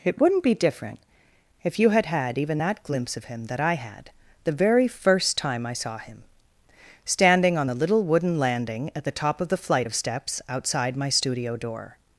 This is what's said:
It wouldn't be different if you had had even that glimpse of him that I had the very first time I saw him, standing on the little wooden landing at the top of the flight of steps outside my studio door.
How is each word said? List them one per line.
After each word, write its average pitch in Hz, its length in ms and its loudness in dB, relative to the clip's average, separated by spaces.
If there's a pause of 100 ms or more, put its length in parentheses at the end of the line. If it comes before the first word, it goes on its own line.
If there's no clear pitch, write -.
It 180 160 0
wouldn't 359 240 4
be 240 100 4
different 120 460 -2 (640)
if 170 140 -2
you 220 120 6
had 214 180 4
had 131 300 -2
even 151 220 -2
that 175 260 -2
glimpse 127 320 -4
of - 100 -12
him 113 220 -10
that 123 120 -6
I 165 140 0
had 117 360 -12 (340)
the 165 80 0
very 226 360 4
first - 480 2
time 120 300 -2
I 120 80 -6
saw 113 240 -8
him, 107 260 -16 (800)
standing 180 540 4
on 139 100 0
the 127 100 -2
little 180 280 2
wooden 170 340 2
landing 123 580 -2
at 147 80 -6
the 143 80 -2
top 151 300 -2
of 175 80 -4
the 190 80 0
flight 127 320 -2
of 110 80 -8
steps - 540 -6
outside 127 480 -4
my 139 120 -4
studio 123 480 -2
door. 113 420 -10 (200)